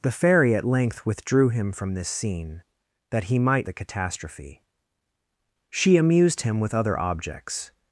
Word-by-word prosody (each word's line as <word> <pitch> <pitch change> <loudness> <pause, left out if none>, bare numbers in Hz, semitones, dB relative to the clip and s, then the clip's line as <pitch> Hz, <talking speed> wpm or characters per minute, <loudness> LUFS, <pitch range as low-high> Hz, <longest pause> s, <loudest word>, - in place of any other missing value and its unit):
The 135 - 0
Fairy 165 -2 +4
at 105 - -1
length 125 -3 -1
withdrew 130 +4 +2
him 105 -4 -3
from 95 -1 -7
this 90 -2 -6
scene, 85 -6 -6 0.5
that 115 -3 -2
he 125 +7 0
might 130 -2 +2
the 95 - -10
catastrophe. 90 -1 -9 1.1
She 185 -2 +5
amused 170 0 +4
him 110 -2 -2
with 110 0 -3
other 110 -3 -1
objects. 90 -1 -6
110 Hz, 150 wpm, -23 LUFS, 95-130 Hz, 1.1 s, She